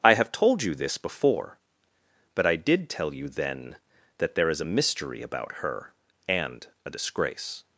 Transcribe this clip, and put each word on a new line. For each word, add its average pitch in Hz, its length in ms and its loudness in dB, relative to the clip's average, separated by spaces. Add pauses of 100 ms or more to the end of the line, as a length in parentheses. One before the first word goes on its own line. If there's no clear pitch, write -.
I 113 120 10
have 110 160 0
told 220 320 4
you 87 100 0
this 69 240 -4
before, 92 600 -2 (760)
but 87 120 0
I 85 100 4
did 151 340 0
tell 76 240 -4
you 69 160 -8
then 67 460 -6 (420)
that - 180 -4
there 82 140 4
is 78 120 0
a 78 40 -2
mystery 78 580 -2
about 60 400 -8
her 62 320 -6 (340)
and 76 380 -4 (200)
a - 40 -8
disgrace. - 720 -6 (140)